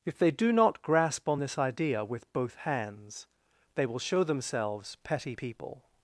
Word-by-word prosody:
If 170 - -6
they 170 -2 +6
do 230 +7 +3
not 225 -1 +6
grasp 160 -1 +3
on 145 -1 +1
this 140 0 -4
idea 135 -4 0
with 120 0 -9
both 125 -2 -2
hands, 105 -8 -5 0.5
they 140 - +2
will 125 +1 -5
show 185 +6 +2
themselves 115 - -3
petty 140 -6 -4
people. 120 -1 -10
135 Hz, 170 wpm, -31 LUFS, 115-160 Hz, 0.5 s, they